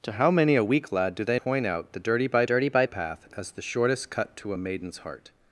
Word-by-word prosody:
To 115 - -7
how 145 +10 +4
many 155 -4 +5
a 120 - +4
weak 140 +7 +1
lad 95 -1 0
do 110 - -5
they 120 +3 +1
point 130 0 -1
out 85 -3 -5
the - - -9
dirty 120 +4 +1
by 120 -1 +3
dirty 125 +4 +2
by 130 -1 +4
path 130 - -5
as - - -9
the - - -13
shortest 125 +2 -1
cut - - -5
to 100 - -8
a 100 - -4
maiden's 90 -1 -7
heart? - - -14
120 Hz, 260 wpm, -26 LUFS, 100-130 Hz, -, many